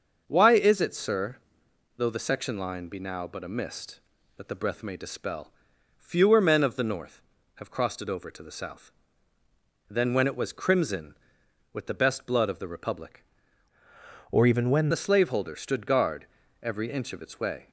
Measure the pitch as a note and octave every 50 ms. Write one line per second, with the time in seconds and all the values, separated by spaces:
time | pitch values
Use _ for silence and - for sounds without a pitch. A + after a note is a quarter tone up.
0 | _ _ _ _ _ _ C#3 E3+ G3+ A3+ A#3+ G#3 F3 G#3 G#3+ G3 F3 A2+ - -
1 | - - G#2 F#2+ G2 A2 C3 _ _ _ _ _ _ _ _ _ _ _ _ -
2 | A#2+ A#2 A2 A2 - - C3+ - - - A2+ G2 F#2+ F#2 F2+ F2+ F2 E2+ G2 F#2+
3 | F#2+ F#2+ F#2 F2+ F2 E2+ - F#2 F2 F2 G2+ A#2+ G2+ - - - - - - _
4 | _ _ _ _ _ _ _ - G2 - G#2+ F#2 G#2+ G#2 F#2 - - G#2 F#2+ F2
5 | E2+ - - - - G2 F2 D#2 D2 - _ _ _ _ _ _ _ _ _ _
6 | _ - - F3 F#3 G#3 A3 A3 G3 E3+ D#3 D3+ D3 B2+ G#2+ - A#2+ A2 G#2 E2+
7 | D2 - - - _ _ _ _ _ _ _ - G#2 - - - B2 A2+ - -
8 | G#2+ G2 F#2+ F2 - E2 - - E2 D#2 - - - D#2 C#2 - - - _ _
9 | _ _ _ _ _ _ _ _ _ _ _ _ _ _ _ _ _ _ G#2 A#2
10 | B2 B2 B2 C3 C3 C#3 - B2 A#2 - - - - - F#3 F#3 D#3+ A#2 G2+ E2+
11 | D#2 D2+ - _ _ _ _ _ _ _ _ _ _ _ _ G#2+ - - G#2 -
12 | C3 C3+ C3 - _ - B2 A#2+ A2 G2 F#2 - G2+ E2+ E2+ - - A#2 F2 D#2+
13 | D#2 - - - _ _ _ _ _ _ _ _ _ _ _ _ _ _ - -
14 | - - - - - _ - A2 A#2 B2 A2+ A#2+ A#2+ B2 C3+ D#3 D#3 D3 E3 -
15 | - - G3+ G3+ F#3 C#3 B2+ G#2+ F#2 D#2+ D2+ - - - C3+ A#2 G#2 - C3+ C3
16 | G#2 E2 D#2 C#2+ - _ _ _ _ _ _ _ - A#2 G#2 G#2 A2 A#2+ C3+ C#3
17 | A#2 - - E2+ E2 - - _ A2+ G2+ D#2+ C2+ - _